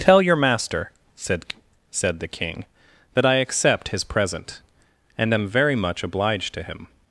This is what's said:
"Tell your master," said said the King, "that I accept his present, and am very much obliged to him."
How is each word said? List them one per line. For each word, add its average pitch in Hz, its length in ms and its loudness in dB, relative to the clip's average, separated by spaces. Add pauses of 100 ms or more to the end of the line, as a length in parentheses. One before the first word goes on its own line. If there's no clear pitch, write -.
"Tell 190 180 8
your 180 160 4
master," 123 580 0 (220)
said - 380 -4 (380)
said 87 300 -2
the - 60 -6
King, 82 380 -8 (480)
"that 127 100 2
I 131 120 4
accept 131 540 0
his 98 140 -4
present, - 600 -4 (520)
and 113 160 0
am 107 160 0
very 135 280 2
much 90 280 -2
obliged 98 520 -2
to - 80 -10
him." - 240 -14 (220)